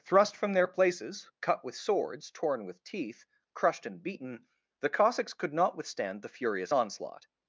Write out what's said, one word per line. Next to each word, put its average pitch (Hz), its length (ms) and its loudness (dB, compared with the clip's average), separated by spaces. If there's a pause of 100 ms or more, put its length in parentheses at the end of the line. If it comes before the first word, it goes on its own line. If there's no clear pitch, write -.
Thrust 202 340 6
from 202 180 -2
their 185 140 4
places, 185 640 0 (100)
cut - 220 0
with 127 120 -8
swords, - 560 -2
torn 131 340 -2
with 92 180 -12
teeth, 127 420 -8 (280)
crushed - 320 0
and 90 160 -10
beaten, 127 460 -10 (340)
the 139 80 0
Cossacks 233 440 2
could 151 200 -6
not 175 240 2
withstand 104 440 -6
the 113 80 -12
furious 101 440 -2
onslaught. - 560 -2 (200)